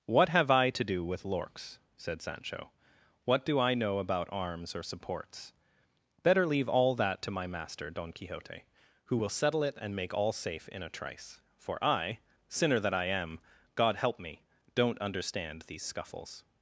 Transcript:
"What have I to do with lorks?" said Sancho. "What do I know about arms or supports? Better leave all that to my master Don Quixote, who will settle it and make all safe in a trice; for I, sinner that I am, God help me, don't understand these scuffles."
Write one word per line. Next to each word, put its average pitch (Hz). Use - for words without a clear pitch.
"What 151
have 160
I 127
to -
do 92
with 87
lorks?" 87
said 82
Sancho. -
"What 131
do 147
I 127
know 104
about 92
arms 87
or 87
supports? -
Better 185
leave 143
all 127
that 98
to 104
my 92
master 80
Don 85
Quixote, 87
who 127
will 107
settle 151
it 143
and 101
make 92
all 104
safe -
in 92
a 80
trice; -
for -
I, 110
sinner 135
that 98
I 90
am, 87
God 113
help -
me, 80
don't 120
understand 87
these 82
scuffles." -